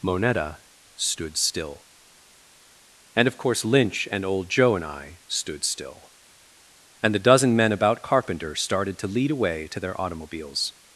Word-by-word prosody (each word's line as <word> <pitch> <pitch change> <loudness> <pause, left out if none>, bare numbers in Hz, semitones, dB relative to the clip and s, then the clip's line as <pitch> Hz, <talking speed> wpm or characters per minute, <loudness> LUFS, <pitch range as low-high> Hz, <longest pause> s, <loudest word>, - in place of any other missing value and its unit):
Moneta 95 -4 -1 0.4
stood 80 -2 -2
still; 70 - -1 1.3
and 115 +3 +5
of 130 - -2
course 120 -4 0
Lynch 115 -2 +2
and 100 -1 -3
Old 95 -1 -3
Joe 125 +1 +5
and 90 - -5
I 75 +2 -12
stood - - -4
still; - - -4 0.9
and 110 -1 +3
the 105 - +1
dozen 125 +2 +7
men 110 -1 +4
about 105 - +2
Carpenter - - -1
started 95 -1 -2
to 105 - -6
lead 125 +8 -1
away 85 - -2
to 100 - -9
their 95 -1 -7
automobiles. 80 -5 -5
95 Hz, 150 wpm, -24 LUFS, 85-115 Hz, 1.3 s, dozen